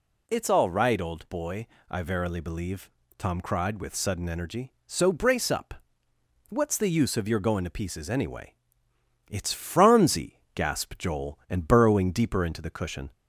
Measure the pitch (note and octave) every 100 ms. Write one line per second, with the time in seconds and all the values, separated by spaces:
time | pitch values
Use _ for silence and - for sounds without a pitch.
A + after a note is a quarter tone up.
0 | _ _ _ A#3 - F#3 G#2+ F2+ B2 G#2+
1 | E2+ E2 - F2+ E2 G2 A#2 _ _ F#2
2 | E2+ F#2 F2 E2+ D#2+ E2 F2 F#2+ - _
3 | _ - - B2 - F#2 F#2 G#2+ D#2 -
4 | - F2 F2 E2+ E2+ A#2 B2+ _ _ -
5 | F3+ D#3+ B3 B3+ - C3+ - - _ _
6 | _ _ _ _ _ A#3 D4 - G#3 E3
7 | B2 - G2+ A2+ A2 G#2 F2 - F#2+ E2+
8 | D#2 B2+ E2 B1 - _ _ _ _ _
9 | _ _ _ G2+ - - - D#3+ G#3 A#3
10 | D#3+ E2+ A#1+ _ _ - D#2 - - -
11 | F#2 D2 C#2 - _ F2+ D#2+ A#2+ A2+ G#2
12 | F#2 F2 A#2 G2 E2+ E2 D#2+ - E2 -
13 | C#2 _